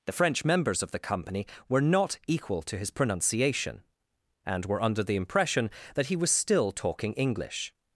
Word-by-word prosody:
The - - -4
French 170 -5 +2
members 170 +2 +3
of - - -7
the - - -5
company 95 +1 -4 0.2
were 130 +1 +4
not 185 +5 +3
equal 155 - -2
to 105 - -6
his 100 0 -4
pronunciation 120 - +1 0.6
and 90 0 -3
were 100 +2 -1
under 110 -1 +1
the 105 +1 -1
impression 125 - +1 0.2
that 140 -3 0
he 185 - 0
was 175 -1 +2
still 190 - +4
talking 105 +2 -4
English. 130 -1 -3
120 Hz, 175 wpm, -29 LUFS, 100-155 Hz, 0.6 s, were